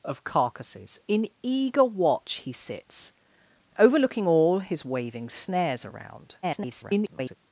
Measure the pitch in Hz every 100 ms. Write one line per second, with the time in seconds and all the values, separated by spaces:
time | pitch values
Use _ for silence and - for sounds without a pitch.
0 | - 135 - 156 123 - - - 98 -
1 | - 214 220 _ 247 262 269 285 262 202
2 | 165 127 - - - 123 - 110 - -
3 | - _ _ _ _ _ _ - 226 294
4 | 262 240 190 160 160 190 185 165 127 127
5 | 120 117 117 - - 180 170 123 104 107
6 | 104 113 - - 180 - 127 - 110 202
7 | 214 - 131 - _